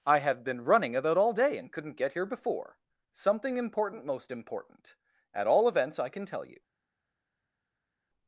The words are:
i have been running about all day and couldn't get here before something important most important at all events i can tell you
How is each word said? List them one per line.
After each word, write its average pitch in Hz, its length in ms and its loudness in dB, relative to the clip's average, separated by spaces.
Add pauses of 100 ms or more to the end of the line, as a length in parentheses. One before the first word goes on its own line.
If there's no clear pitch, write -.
i 147 140 6
have 135 240 0
been 123 180 -4
running 143 340 2
about 156 220 2
all 214 160 4
day 226 240 0
and 85 140 -12
couldn't 151 260 -10
get 135 160 -2
here 185 160 -4
before 220 520 -6 (340)
something 220 440 0
important 214 480 -4
most 131 280 -6
important - 640 -10 (380)
at 101 140 -2
all 196 220 6
events 160 300 0
i 131 100 -2
can 196 180 -8
tell 95 180 -6
you 64 120 -18 (1700)